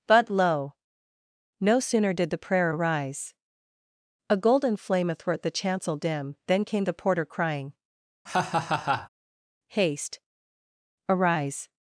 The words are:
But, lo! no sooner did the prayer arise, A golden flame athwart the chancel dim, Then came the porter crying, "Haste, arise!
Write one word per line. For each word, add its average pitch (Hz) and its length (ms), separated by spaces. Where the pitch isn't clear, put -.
But, 233 220
lo! 165 460
no 214 200
sooner 208 340
did 170 180
the 165 60
prayer 180 340
arise, 156 640
A 208 80
golden 233 400
flame 180 320
athwart 165 340
the 165 80
chancel 185 460
dim, 147 380
Then 196 180
came 202 200
the 180 80
porter 170 320
crying, 147 480
"Haste, 165 520
arise! 170 600